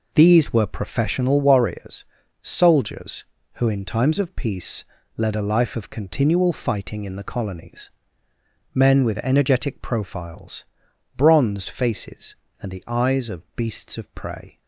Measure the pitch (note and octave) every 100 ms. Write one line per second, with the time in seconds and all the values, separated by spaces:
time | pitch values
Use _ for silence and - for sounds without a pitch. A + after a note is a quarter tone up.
0 | _ - E3+ F3 - A2+ G#2 - G#2 -
1 | G#2 - B2+ C#3+ C#3 C3 G#2+ - - -
2 | - _ _ _ - - F3 D#3 G#2+ -
3 | - - - _ _ - A#2 G2+ F#2+ A2+
4 | C3+ D#3+ F#3+ - A#2+ F#2+ - - - _
5 | _ - A2 G#2+ G#2 A2 A#2+ A2+ - -
6 | G2 - C#3+ F3 F3+ - - G#2 - G#2+
7 | G2+ F#2+ G2 B2 G#2+ F2+ E2+ - - _
8 | _ _ _ _ _ _ _ C3 C3+ C3+
9 | B2 G#2 C3 C#3 C#3 B2+ C#3 - - A#2
10 | G2 F2+ E2+ E2 F2+ - _ _ _ _
11 | _ - D3 D#3+ A#2 G2+ - - B2 A2
12 | - - - - _ _ G2 F#2 - A#2+
13 | B2+ C3+ A#2 F2 _ - A#2 - - -
14 | G#2 - F2 F2 F#2+ _